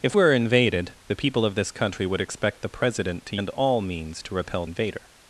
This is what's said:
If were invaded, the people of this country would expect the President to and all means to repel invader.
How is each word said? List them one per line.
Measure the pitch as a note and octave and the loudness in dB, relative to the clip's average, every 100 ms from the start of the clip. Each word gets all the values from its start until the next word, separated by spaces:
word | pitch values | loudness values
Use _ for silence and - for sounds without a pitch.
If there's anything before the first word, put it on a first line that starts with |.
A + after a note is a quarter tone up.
If | C3+ | 4
were | G#3 F3 | 6 6
invaded, | C3 A#2 B2 A#2 F#2 F2 - - | 6 6 4 4 2 -4 -12 -6
the | |
people | G#2 C#3 B2+ | -2 0 0
of | A2 | 0
this | G2 G2 | 0 -4
country | - G#2+ - | -2 -4 -2
would | F#2+ F#2+ | -2 -2
expect | - - G#2+ - | -4 -2 -2 -2
the | A2 | -12
President | - B2+ A2+ F#2 F2 - | -2 -2 0 -4 -6 -6
to | |
and | G2+ G2 | -6 -6
all | - C3+ A#2+ | -2 0 0
means | G2 E2+ D#2 D#2+ | -2 -6 -8 -12
to | - | -6
repel | F#2 E2+ F#2 | -6 -4 -6
invader. | E2 F2 A2 - - _ | -6 -4 -4 -6 -16 _